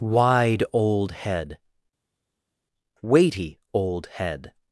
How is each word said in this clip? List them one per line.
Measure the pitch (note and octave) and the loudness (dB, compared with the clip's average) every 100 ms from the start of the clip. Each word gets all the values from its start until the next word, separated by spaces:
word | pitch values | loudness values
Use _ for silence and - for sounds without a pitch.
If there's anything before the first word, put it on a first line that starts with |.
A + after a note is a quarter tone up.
Wide | A2 A#2 B2 B2+ A#2 A2 - | 2 2 4 4 2 0 0
old | A#2 G#2+ G#2 G2 | 0 2 0 -2
head! | E2+ G#2+ F2+ D2+ D2+ _ _ _ _ _ _ _ _ _ _ _ _ _ _ | -6 -6 -6 -6 -16 _ _ _ _ _ _ _ _ _ _ _ _ _ _
weighty | G#2+ D3 F3+ F#2+ E2 - _ | 2 4 4 0 -10 -12 _
old | G#2 F#2+ F2+ - | -4 -2 -6 -8
head! | - F2+ D2 C2 _ _ | -8 -8 -8 -14 _ _